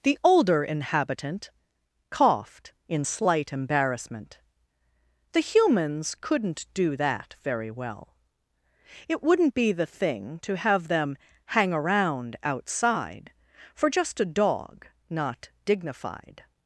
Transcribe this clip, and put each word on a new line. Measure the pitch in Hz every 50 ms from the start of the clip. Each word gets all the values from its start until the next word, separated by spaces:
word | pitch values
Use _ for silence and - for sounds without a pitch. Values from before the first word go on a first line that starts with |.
| -
The | 277 285 - -
older | 349 370 349 240 180 170 147 147
inhabitant | 139 156 151 135 - - 151 135 - 135 - - 139 165 202 - - _ _ _ _ _ _ _ _ _ _ _ _
coughed | - - 285 233 156 104 110 - - - _ - _ _ _
in | - 170 151
slight | 143 - - - - 180 165 156 143 -
embarrassment. | 143 139 135 127 151 143 139 131 127 120 - - 120 110 104 - - _ _ _ _ _ _ _ _ _ _ _ _ _ _ _ _ _ _ _
"The | - 330
humans | 311 - - 440 453 403 254 185 160 147 147 151 156 - -
couldn't | _ - - 311 285 214 185 156 - - _ _
do | 196 185 160 143
that | 135 147 143 123 98 - _ - _
very | _ 139 127 113 110 110
well. | 110 123 127 117 104 98 - _ _ _ _ _ _ _ _ _ _ _ _ _ _ _ _ - - - - -
It | 320 -
wouldn't | - 302 359 349 349 285 -
be | 254 240 220
the | 190 165 165
thing | - - - 196 165 127 101 98 113 156 165
to | - - 196
have | 175 160 220 202 190 165 156
them | 175 160 151 143 143 - _ _ _ _ _
hang | - - 226 202 185
around | 175 156 143 170 196 208 196 170 143 127 123 117 117 -
outside | - 151 135 123 _ - - - - 240 226 175 117 76 90 - - - _ _ _ _ _ - - - _
for | - - 302
just | - 370 339 - - -
a | 214
dog | 170 151 196 208 190 135 95 - - - - - - _ _ _ _
not | 170 160 147 131 117 _ - - _ _ _
dignified." | - 208 196 175 151 127 - - 107 - - - - - - - _ _ _ _